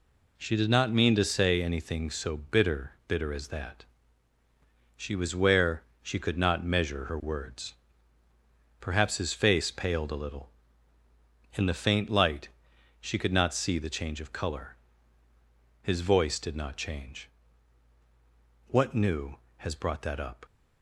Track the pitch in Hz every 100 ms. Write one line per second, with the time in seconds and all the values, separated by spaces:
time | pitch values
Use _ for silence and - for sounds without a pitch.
0 | _ _ _ _ - 110 107 120 127 113
1 | 117 107 95 - 92 87 85 82 - 82
2 | 78 - 85 76 71 110 92 71 67 _
3 | - 85 78 71 71 78 65 - - _
4 | _ _ _ _ _ _ _ _ _ _
5 | - 98 87 90 95 95 85 80 _ _
6 | - 98 - 82 90 82 85 90 78 71
7 | 65 80 76 76 65 - - - _ _
8 | _ _ _ _ _ _ _ _ - 95
9 | 104 - 85 - 110 87 - - 92 82
10 | 76 73 73 71 71 _ _ _ _ _
11 | _ _ _ _ _ - 95 87 107 104
12 | 101 101 87 71 - _ _ _ _ _
13 | - 104 101 92 87 - - 85 78 -
14 | 80 76 78 - 90 73 - - _ _
15 | _ _ _ _ _ _ _ _ - 87
16 | 87 95 76 - - 76 73 - - 76
17 | 67 - - _ _ _ _ _ _ _
18 | _ _ _ _ _ _ _ 123 135 117
19 | 104 78 69 67 _ _ 90 80 87 76
20 | 78 73 67 - - _ _ _